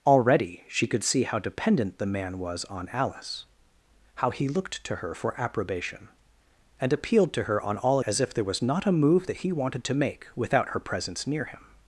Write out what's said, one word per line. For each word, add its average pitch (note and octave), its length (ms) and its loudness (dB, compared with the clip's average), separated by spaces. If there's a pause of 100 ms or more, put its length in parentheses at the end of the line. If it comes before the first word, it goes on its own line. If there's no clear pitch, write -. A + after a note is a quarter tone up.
Already B2 600 4
she - 200 0
could A2 160 -2
see C3 200 0
how A2+ 140 -2
dependent G#2+ 600 0
the G#2+ 60 -4
man F#2+ 340 -4
was F2 260 -6
on F#2 260 -10
Alice, - 540 -4 (720)
how B2 160 0
he C#3 160 -2
looked F#3 380 -4
to G2+ 120 -4
her F2 160 -6
for - 260 -4
approbation, G2+ 720 -4 (720)
and C3 120 0
appealed F3+ 420 4
to A2+ 100 -2
her G#2 180 0
on G#2 160 -2
all C3 280 2
as G#2 140 -2
if - 140 0
there A#2 100 0
was F#2+ 180 -2
not C#3 260 0
a G3+ 40 4
move E3+ 360 4
that - 100 -4
he F#3 140 -4
wanted C3+ 320 -4
to - 100 -4
make C3+ 420 -2
without A#2 340 2
her - 100 -4
presence - 480 -6
near C#3+ 180 -4
him. - 240 -18 (180)